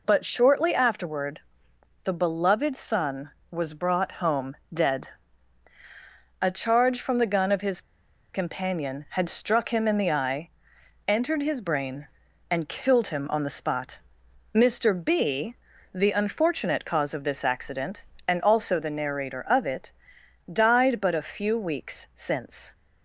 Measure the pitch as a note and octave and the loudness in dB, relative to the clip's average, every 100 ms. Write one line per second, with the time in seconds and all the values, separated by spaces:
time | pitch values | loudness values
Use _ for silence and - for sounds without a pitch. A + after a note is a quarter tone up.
0 | - G#3 - - B3 C#4+ E4+ - B3+ G#3 | 4 2 2 4 6 6 2 2 0 0
1 | E3+ D3+ C#3+ D3+ - _ _ _ _ _ | -6 -4 -4 -6 -20 _ _ _ _ _
2 | - F3 E3+ E3 F3 A3 D4 C4 - G3+ | -6 0 -2 2 2 2 0 -4 -2 0
3 | D3+ C3+ D3 _ _ E3+ D#3+ D#3 F3+ F3+ | 0 -4 -10 _ _ -4 -4 -2 0 0
4 | F#3+ - E3+ C#3+ C3 C3+ _ E3 D3+ C3+ | 0 0 0 0 -4 -12 _ 0 2 2
5 | - - _ _ _ _ _ - - - | -6 -20 _ _ _ _ _ -20 -20 -20
6 | - - _ _ F#3+ F3+ A#3 A#3 B3+ B3 | -20 -20 _ _ -2 0 2 4 4 2
7 | - A#3+ A3+ G3 F#3+ G3 G3+ F3+ _ _ | -2 0 2 2 2 0 0 -6 _ _
8 | _ _ _ - F3 - F#3 F3+ C#3 C#3 | _ _ _ -6 -4 -4 -4 -2 -4 -6
9 | D#3 - F3+ - - A3+ A#3 A#3 A3 G#3 | -6 -4 -2 -2 2 0 2 0 2 0
10 | F#3+ D3+ C3 C3+ E3+ _ _ _ - _ | 2 0 0 -4 -8 _ _ _ -20 _
11 | - G#3+ B3 D#4 C#4+ C4+ F3+ C#3+ C3+ C3+ | 0 0 0 -2 -2 -2 -2 -2 -2 -8
12 | D3+ _ _ _ _ E3+ D#3 - - B3 | -12 _ _ _ _ -4 -2 -4 2 4
13 | A3 D3 C#3 D3+ C#3 - - B2+ B2+ - | 2 -4 -2 -2 -2 -2 -2 -4 -6 -14
14 | _ _ - - - G#3+ A#3+ - A3+ F#3 | _ _ -20 -20 -2 2 4 4 0 0
15 | E3+ E4+ F3 C3+ G3 - _ - - F#3 | 0 0 0 -2 -6 -10 _ -20 -14 0
16 | G3+ G3+ G3+ - D#4+ E4 F#3+ C#3+ - D#3+ | 0 2 -2 0 0 2 -2 -2 0 -2
17 | D3 D3 C#3 C#3 C3 B2+ - C3+ C#3+ G3+ | 0 -2 -4 -2 -2 -2 -6 -6 -6 -8
18 | - - - F3+ G#3 A3 - F3 D3+ D3+ | -16 -8 -4 2 4 4 2 0 -2 -4
19 | D3 C#3+ C3+ B2+ - C4 E3 C3 - _ | -4 -4 -6 -8 0 0 0 -6 -10 _
20 | - - - _ - F3 A3 A#3+ C4 A#3 | -20 -20 -20 _ -4 2 4 6 4 2
21 | F#3+ D#3+ - - G#3 A3+ F#3 C#3+ - - | 0 0 -4 -4 -2 0 -2 -4 -4 -6
22 | - - - C#3+ - - - _ _ _ | -6 -12 -2 -2 -2 -8 -8 _ _ _